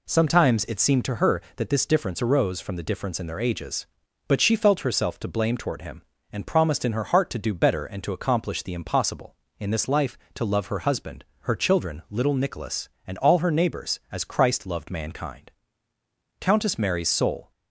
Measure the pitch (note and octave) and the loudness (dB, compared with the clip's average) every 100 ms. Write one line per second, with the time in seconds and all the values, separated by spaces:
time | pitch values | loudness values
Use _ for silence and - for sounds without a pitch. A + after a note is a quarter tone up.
0 | - - D#3+ F3 D3 A2+ - G#2+ - C3+ | 0 2 4 6 6 4 0 -2 2 2
1 | - A#2+ F3 F2+ - - A2 C#3 - D#3 | 0 0 2 0 -4 -8 -2 -2 2 2
2 | F#2+ F2 A#2+ C#3 G2 F#2 - F2 E2 G2 | 2 -2 2 2 2 -2 -6 -6 -4 -4
3 | G2 - E2 E2 A#2+ G#2+ C#2 - - _ | -4 -6 -6 -2 -2 -2 -6 -8 -10 _
4 | _ _ _ C#3 - A3+ G#3 F#3+ C3 - | _ _ _ 2 4 4 4 4 0 0
5 | F#2+ - F2 A2 A2+ A#2+ G2+ D#2 D#2+ D#2 | -2 -4 -6 0 0 0 -4 -6 -10 -12
6 | _ _ _ G#2 - D#3+ D#3+ D3 B2 A2 | _ _ _ -8 0 2 2 2 0 -2
7 | G#2 F3+ F#3 A2+ G#2+ F2+ C#3+ E2+ C#2+ G2 | 2 2 2 -2 -2 2 2 2 -6 -8
8 | - F#2 - A#2+ G#2+ - - F2 E2 C3+ | -6 -4 0 0 0 -6 -4 -6 0 0
9 | - - - _ _ _ G2+ A2 - D3 | 0 -6 -14 _ _ _ -2 -2 2 0
10 | C#3 - _ - A2 G2+ F#2+ F#2+ D3 C3+ | 0 -4 _ -4 0 0 0 -2 0 -2
11 | - C2+ - _ - A2 - F#3 F#2 D#2 | -6 -14 -18 _ -4 -2 2 2 2 -8
12 | - G#2 C3+ C#3 C#3 - C#2 - - _ | -6 0 0 0 -2 -6 -8 -8 -10 _
13 | - F#2 C#3+ E3+ E3+ D#3 F3 C#2 C2+ - | -10 0 4 4 2 2 0 -2 -8 -8
14 | _ F#2+ - - B2+ B2 F#2 E2+ - F2 | _ -8 -6 2 2 2 -4 -4 -4 -6
15 | D#2 - D#2 B1+ - _ _ _ _ _ | -6 -8 -10 -10 -20 _ _ _ _ _
16 | _ _ _ _ - G#3 G#3+ - G2+ F2 | _ _ _ _ 2 2 2 0 0 0
17 | E2+ - A#2 D2 - _ _ | -2 0 0 0 -10 _ _